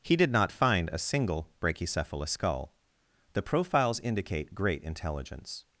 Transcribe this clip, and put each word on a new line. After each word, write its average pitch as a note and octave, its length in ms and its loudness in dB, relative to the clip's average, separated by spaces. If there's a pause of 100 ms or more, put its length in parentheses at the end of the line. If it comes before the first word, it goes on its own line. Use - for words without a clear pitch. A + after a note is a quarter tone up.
He - 140 4
did E3 160 4
not G#2 200 4
find G2 380 2
a - 80 -4
single F2+ 500 0 (140)
brachycephalous D#2+ 680 -2
skull. C#2+ 440 -2 (600)
The - 80 0
profiles C#3 580 2
indicate G2 560 -2
great F#2 280 0
intelligence. D2 840 -8 (140)